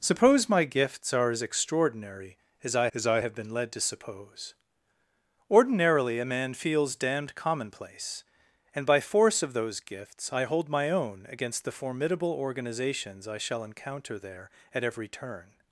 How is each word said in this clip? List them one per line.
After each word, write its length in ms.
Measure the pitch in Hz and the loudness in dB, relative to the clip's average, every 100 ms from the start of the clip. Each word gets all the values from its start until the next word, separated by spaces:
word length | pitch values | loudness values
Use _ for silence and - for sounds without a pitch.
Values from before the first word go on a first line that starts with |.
Suppose 460 | - 175 247 277 226 | 0 6 6 6 4
my 140 | 190 | 2
gifts 500 | 151 135 135 - - | 4 2 2 0 -2
are 160 | 127 120 | 2 2
as 140 | 117 | 0
extraordinary 920 | 117 - - 156 160 113 101 98 95 - _ _ | -2 -4 0 2 2 0 -12 -12 -14 -18 _ _
as 120 | 123 | 0
I 120 | 120 120 | 2 2
as 120 | 117 113 | 2 2
I 120 | 113 | 2
have 160 | 117 | 2
been 160 | 104 107 | -6 -6
led 200 | 117 117 | -4 -4
to 80 | 113 | -4
suppose 720 | - - - 98 101 - - _ _ _ _ _ _ _ _ _ _ | -4 -6 -12 -14 -16 -16 -18 _ _ _ _ _ _ _ _ _ _
ordinarily 680 | 208 254 220 170 151 123 117 | 8 8 4 6 4 4 0
a 60 | |
man 300 | 127 127 131 | -2 -2 -4
feels 400 | 127 160 151 143 | -4 0 0 0
damned 400 | 120 131 139 143 | 0 -2 -2 -6
commonplace 880 | - 160 156 107 - 95 - - - _ _ _ _ _ | -6 -4 -4 -6 -12 -16 -12 -12 -12 _ _ _ _ _
and 120 | 147 139 | -4 4
by 120 | 143 | 4
force 440 | - 208 220 214 | 6 6 6 4
of 100 | 151 | -2
those 280 | 123 110 98 | -2 -2 -6
gifts 520 | - 98 101 - - | -10 -14 -14 -14 -6
I 120 | 131 | -4
hold 260 | 127 160 151 | 0 0 0
my 180 | 147 147 | 0 0
own 380 | 180 123 98 98 | 0 -2 -8 -16
against 360 | 127 123 - | -6 -6 -4
the 120 | - - | -8 -8
formidable 560 | 131 127 156 180 175 | -8 -4 -2 -2 -2
organizations 920 | 147 135 127 120 117 131 131 104 95 101 | -2 -4 -4 -6 -4 -4 -4 -8 -12 -10
I 80 | 107 | -8
shall 260 | - 117 | -6 -6
encounter 540 | 107 107 143 139 - 107 | -8 -12 -10 -10 -10 -10
there 320 | 98 92 95 _ _ | -10 -14 -18 _ _
at 100 | 127 | -4
every 260 | 120 117 107 | -4 -4 -10
turn? 440 | - 131 98 92 _ _ | -10 -12 -12 -16 _ _